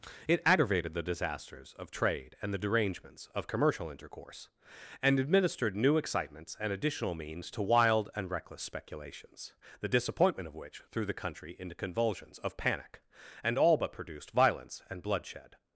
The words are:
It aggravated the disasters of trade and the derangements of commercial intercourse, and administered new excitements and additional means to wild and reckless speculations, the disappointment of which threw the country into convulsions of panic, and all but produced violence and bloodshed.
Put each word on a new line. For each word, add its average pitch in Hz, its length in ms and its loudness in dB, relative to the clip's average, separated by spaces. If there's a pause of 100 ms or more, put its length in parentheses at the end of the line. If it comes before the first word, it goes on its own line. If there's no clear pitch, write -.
(260)
It 170 180 4
aggravated 98 480 4
the 85 100 -2
disasters 78 720 -4
of 92 140 -10
trade 78 500 -2
and 101 120 -2
the 98 40 -2
derangements 98 800 -2
of 98 120 -2
commercial 110 420 0
intercourse, - 600 -14 (520)
and 135 180 6
administered 143 560 2
new 135 220 4
excitements 80 640 -4
and 107 140 0
additional 104 400 0
means 80 380 -6
to 110 100 -6
wild 113 540 4
and 95 140 -4
reckless 85 340 -6
speculations, - 880 -12 (260)
the 104 100 -4
disappointment 120 580 2
of 76 80 -12
which 76 360 -12
threw 110 140 -2
the 95 80 -2
country 82 460 -6
into 90 160 -8
convulsions 104 640 -2
of - 180 -6
panic, 90 440 -4 (420)
and 120 140 0
all 156 200 6
but 101 140 -2
produced 80 400 -10
violence 92 580 2
and 90 140 -8
bloodshed. 95 540 -4 (180)